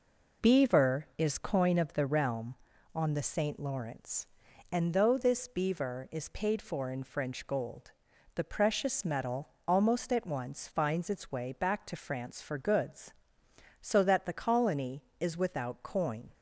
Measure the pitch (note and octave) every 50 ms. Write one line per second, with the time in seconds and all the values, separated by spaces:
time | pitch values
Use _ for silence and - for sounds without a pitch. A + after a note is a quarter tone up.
0 | _ _ _ _ _ _ _ _ - D#3 B3+ C4+ C#4 B3 - D#3 C3+ C3 B2+ D3
1 | D3+ - _ - D#3+ D3+ - - - - - F#3+ F3+ F3+ F3 F3 E3 D3 - -
2 | C#3+ C3 D3 D3+ D3 B2+ A#2 A2+ A2+ A#2+ B2+ _ - _ _ _ _ _ - E3
3 | D#3+ D#3 D3 D3 C#3 - - F3 D3+ D3 C#3+ - D3 C#3 C3+ C3 A#2 A2+ B2+ -
4 | - - - - - _ - _ _ - - - - - - F3 E3+ E3+ D#3+ F#3+
5 | G#3 A3+ B3+ C4 B3 B3 B3 A#3+ - - _ F#3 F#3 F#3+ F3+ - C#3 B2+ B2 B2+
6 | C3 - - D#3+ - - - - G#3+ G#3 G#3+ G#3 - - E3+ C#3 C3 B2+ C3 C3
7 | C3 - - D3 C3+ B2+ B2+ - - - C#3 C3+ B2 A#2 - C3 _ - _ _
8 | _ _ _ _ _ - _ - D#3+ _ - - G#3 G#3+ - - - C4+ - -
9 | - E3+ D3 C3+ C3 B2 B2 C3+ D3 _ _ _ _ - F3+ F#3+ G#3 A3 A#3+ A#3+
10 | - - B3 A#3 - F3+ D3+ C3 B2 C3 C#3+ - - - - - D3+ D3 D#3 F3
11 | E3+ - G3+ - - - - B2 B2 B2+ C3+ _ F3+ F#3 G#3 G#3 - - - -
12 | - - C#3+ B2+ A#2+ B2+ - - - - D3+ C#3 - G3+ G#3+ F3 A#2+ C3 - -
13 | - - - _ _ _ _ _ _ _ _ - - - - _ - - - G#3
14 | F#3+ F#3 F#3+ F3+ - - E3+ - - A3+ A#3 A#3+ B3 G#3 D#3 C#3 C3+ B2+ C3 D3
15 | _ _ _ _ E3+ F3 D#3 E3+ F#3 F3+ - C#3 B2 A#2+ B2 - - - - G3
16 | F3 C#3+ A2 A2 - - - _